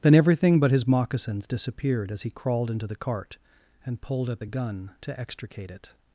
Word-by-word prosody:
Then 150 -1 +10
everything 170 +1 +7
but 140 -3 +5
his 135 -2 +3
moccasins 125 -5 +1
disappeared 125 -3 -2
as 105 -3 -6
he 115 - -5
crawled 120 +1 -2
into 110 -1 -4
the 110 0 -8
cart 105 -5 -6 0.5
and 125 -3 -7
pulled 130 -2 -3
at 120 - -6
the 110 - -10
gun 105 -4 -6
to 140 -2 -8
extricate 105 -5 -10
it. 95 +2 -17
120 Hz, 195 wpm, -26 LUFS, 105-135 Hz, 0.5 s, Then